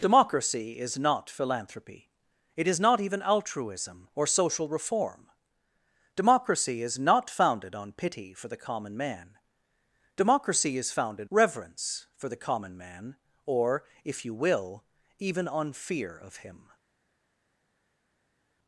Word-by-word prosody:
Democracy 115 +1 +4
is 125 0 -4
not 145 +2 +1
philanthropy; 130 -7 -6 0.5
it 165 +2 -1
is 185 -2 +3
not 230 +4 +6
even 200 0 -2
altruism 110 - -2
or 150 +1 +1
social 165 -1 +3
reform. 160 +9 -3 0.9
Democracy 230 - +4
is 120 +2 -3
not 245 - +4
founded 110 - +1
on 100 0 -10
pity 110 - -7
for 95 - -12
the - - -10
common 105 -3 -8
man; 105 -9 -7 0.8
democracy 195 - +4
is 130 -2 -1
founded 105 -1 -4
reverence 130 - +1
for - - -7
the - - -8
common 95 -4 -5
man, 90 +9 -15 0.3
or, 125 +2 +1 0.2
if 140 -4 -7
you 120 - -7
will, 110 - -1 0.3
even 185 -2 -2
on 155 -2 -3
fear - - -6
of - - -18
him. - - -19
135 Hz, 125 wpm, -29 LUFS, -, 0.9 s, not